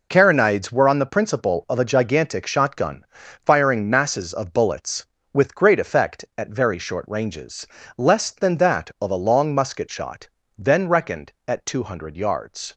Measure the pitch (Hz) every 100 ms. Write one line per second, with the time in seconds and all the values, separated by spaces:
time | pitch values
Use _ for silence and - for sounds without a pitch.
0 | _ 180 196 147 107 104 98 123 135 143
1 | 135 202 214 131 101 85 - 123 120 131
2 | 113 143 156 95 - 143 135 - 80 65
3 | _ - - - - 147 139 117 104 127
4 | 147 117 87 - 92 117 110 69 - -
5 | - _ _ 143 131 - 196 185 85 147
6 | 95 - - - 110 107 120 90 - 87
7 | - 107 110 80 62 - - - - -
8 | 131 220 - _ 190 165 180 104 - -
9 | 101 92 98 123 151 139 131 - - -
10 | 65 - - _ _ - 95 165 185 170
11 | - 82 73 _ - 123 - 135 104 87
12 | 78 78 104 73 55 - -